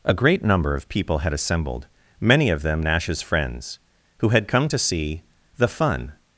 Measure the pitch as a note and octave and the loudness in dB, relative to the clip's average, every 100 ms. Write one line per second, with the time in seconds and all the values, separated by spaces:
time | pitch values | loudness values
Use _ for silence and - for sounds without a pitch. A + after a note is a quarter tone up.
0 | - G2 C3+ F#3+ G#2+ F#2+ D2 C#2+ - G#2+ | 0 2 2 2 2 2 2 -2 -2 -4
1 | F2 D#2+ E2 D2 - E2+ D2 A#1+ - _ | -2 -2 0 -2 -2 -2 -2 -8 -12 _
2 | _ _ G#2+ C#3+ C3 D#2 D#2 D#2 D#2 D#2+ | _ _ 2 4 4 2 0 0 0 0
3 | - D#2+ - D#2+ C2+ A#1+ - - _ _ | -2 -6 -2 -2 -2 -6 -12 -16 _ _
4 | _ _ A2 A2+ G#2 B2 D3+ C#3 - E2+ | _ _ 2 2 4 0 0 -2 -2 -2
5 | D2+ F2+ _ _ _ - A#2+ - D#3 C2+ | -4 -6 _ _ _ -2 -2 0 -2 -2
6 | C2 - _ | -6 -14 _